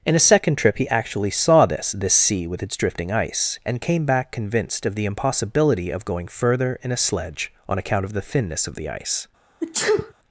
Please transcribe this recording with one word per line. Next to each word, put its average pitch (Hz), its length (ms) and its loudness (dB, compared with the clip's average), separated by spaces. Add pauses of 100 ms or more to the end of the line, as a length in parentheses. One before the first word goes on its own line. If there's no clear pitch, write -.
In 156 120 2
a 165 40 6
second 185 360 6
trip - 240 2
he 127 100 -2
actually 104 400 -2
saw 156 380 6
this - 260 -4
this 98 220 0
sea 90 320 2
with 87 160 -6
its 95 120 -6
drifting 90 360 -2
ice, - 520 -2
and 120 160 -4
came 170 240 0
back 131 280 0
convinced 110 560 -2
of 101 80 -2
the 107 100 -2
impossibility 107 880 0
of 92 140 -6
going 87 220 -4
further 127 540 0
in 123 100 -6
a 123 60 -2
sledge 85 560 -4 (160)
on 98 80 0
account 95 280 -2
of 101 80 -10
the 101 120 -4
thinness 92 400 -2
of 73 80 -8
the 76 160 -8
ice. - 380 -8 (1040)